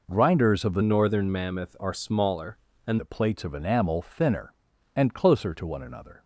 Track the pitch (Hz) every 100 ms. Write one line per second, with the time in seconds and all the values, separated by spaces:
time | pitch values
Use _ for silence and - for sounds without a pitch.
0 | - 95 139 180 113 101 107 92 107 107
1 | 107 104 98 95 92 92 90 - 98 -
2 | - 107 98 87 80 - _ _ - 113
3 | - - 110 104 90 71 85 123 90 82
4 | - - 160 98 - _ _ _ _ -
5 | 131 - 185 156 98 78 82 73 64 62
6 | - -